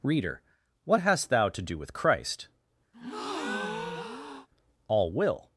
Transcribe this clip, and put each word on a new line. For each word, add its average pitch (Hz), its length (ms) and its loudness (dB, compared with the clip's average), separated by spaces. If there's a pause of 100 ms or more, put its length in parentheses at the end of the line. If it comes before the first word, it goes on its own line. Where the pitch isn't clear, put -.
Reader, 131 380 0 (420)
what 202 180 4
hast 185 300 2
thou 110 200 6
to 98 120 -6
do 85 160 -4
with 76 140 -10
Christ? - 560 0 (2500)
All 98 240 2
will 156 320 0 (120)